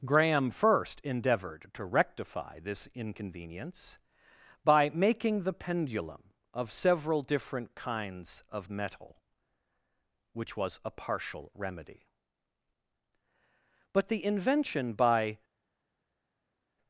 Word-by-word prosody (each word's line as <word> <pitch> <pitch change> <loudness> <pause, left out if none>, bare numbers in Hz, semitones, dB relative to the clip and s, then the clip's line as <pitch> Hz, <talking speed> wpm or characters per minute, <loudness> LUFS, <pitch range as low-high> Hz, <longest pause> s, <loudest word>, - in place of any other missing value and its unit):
Graham 145 -1 +5
first 215 - +4
endeavored 120 - -1
to - - -8
rectify - - -1
this 100 +5 -6
inconvenience 105 - -9 0.6
by 150 -1 +8
making 210 +5 +2
the 190 +1 0
pendulum 135 - -4 0.2
of 125 -2 -4
several 160 -4 +3
different 130 -4 -3
kinds 100 -7 -6
of 105 -2 -8
metal, 100 -1 -8 1.1
which - - -7
was - - -3
a - - -4
partial - - -6
remedy. 95 -6 -9 1.9
But 195 0 +3
the 225 -1 -1
invention 205 - +1
by 110 -2 +4
125 Hz, 90 wpm, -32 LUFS, 105-170 Hz, 1.9 s, by